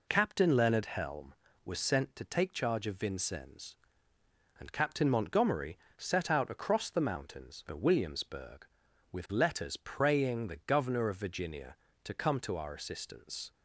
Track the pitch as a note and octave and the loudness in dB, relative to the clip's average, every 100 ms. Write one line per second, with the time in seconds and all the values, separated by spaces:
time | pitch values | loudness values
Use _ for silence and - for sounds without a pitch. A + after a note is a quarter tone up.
0 | _ - G#3 - F3+ B2+ A#2 A2+ G#2 - | _ 2 2 4 6 8 6 6 2 -4
1 | D2 D2 C2+ - _ _ - - - C3+ | -4 -6 -12 -20 _ _ -8 -4 2 2
2 | C3+ - - E3 F#3 - B2 A2+ G#2 F#2 | 0 -8 -4 0 0 0 -2 0 -2 -4
3 | G#2 F#2+ - E2+ C2 - - - _ _ | -4 -2 -4 -6 -10 -16 -18 -18 _ _
4 | _ _ _ _ _ - C3 - D3+ - | _ _ _ _ _ -16 -12 -2 -2 2
5 | D3 A#2+ A2 G3 A#3 F2 C#2+ - - - | 4 4 4 4 4 2 -4 -10 -20 -12
6 | - F3+ - D3+ B2+ - - A3 - F3 | -2 0 2 2 2 -4 0 0 2 0
7 | C3+ E2 C2+ C#2 B1+ - - D2+ B2 F3+ | 0 -2 -8 -14 -14 -16 -12 -2 2 2
8 | E2+ C#2+ - C#2 B1+ - - _ _ _ | 2 -6 -8 -10 -12 -16 -20 _ _ _
9 | _ F2+ - G#2 D#3+ - D2 - - - | _ -10 -4 0 0 0 -8 -8 -12 0
10 | C#3+ D3 C3 A#2 A2 D#2 - C#3+ B2+ B2 | 2 4 2 0 -4 -8 0 0 2 0
11 | A2 F#2+ G2+ - E2+ D2 C2 - _ _ | 0 0 -6 -4 -4 -6 -10 -16 _ _
12 | - - D#3 C#3 - F2 D2 D2 - E2 | -10 -2 0 0 -2 -4 -4 -8 -8 -8
13 | - - - - - _ | -10 -14 -12 -12 -12 _